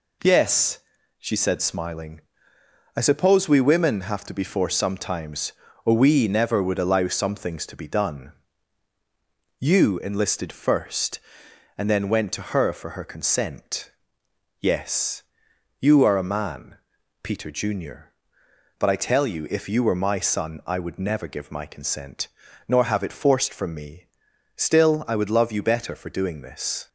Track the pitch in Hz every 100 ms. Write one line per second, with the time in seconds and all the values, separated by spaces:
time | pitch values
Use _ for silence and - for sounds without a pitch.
0 | _ _ 185 180 104 - - - _ _
1 | _ _ - 107 - 90 - 92 85 80
2 | 80 78 _ _ _ _ _ _ _ -
3 | 117 143 185 196 - 143 131 170 165 104
4 | 92 101 - 95 95 101 90 - 98 95
5 | - 87 78 76 - _ - - - 113
6 | 135 151 107 104 117 110 92 95 90 95
7 | 92 - 101 101 90 82 - - 78 104
8 | 101 71 65 _ _ _ _ _ _ _
9 | _ _ _ _ _ _ 135 190 127 92
10 | 98 101 104 - 87 - - 95 - -
11 | - - _ - - - _ - 104 104
12 | 98 110 104 - 90 139 107 82 - -
13 | 85 82 - - 98 69 _ - - _
14 | _ _ _ _ _ _ 95 80 - -
15 | - - _ _ _ _ _ _ 139 147
16 | 117 98 92 104 101 65 - - _ _
17 | _ _ - 101 78 - 107 101 78 64
18 | - _ _ _ _ _ _ _ 101 98
19 | - 127 139 82 78 101 - 113 113 90
20 | 98 98 - - 80 80 - 92 85 80
21 | 95 107 76 73 71 78 76 - 69 -
22 | 69 - - _ - - - 123 120 107
23 | 95 - 143 131 - - 90 78 73 80
24 | _ _ _ _ _ - - 160 160 156
25 | 131 110 101 113 117 107 110 117 - -
26 | - 92 95 78 64 69 - - -